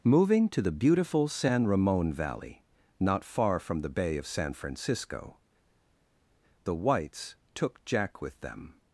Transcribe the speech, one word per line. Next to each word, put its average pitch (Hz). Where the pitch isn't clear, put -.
Moving 196
to -
the 92
beautiful 151
San 123
Ramon 95
Valley, 67
not 95
far 101
from 82
the 76
Bay 80
of 71
San 73
Francisco, -
the 90
Whites 87
took -
Jack 104
with 69
them. 69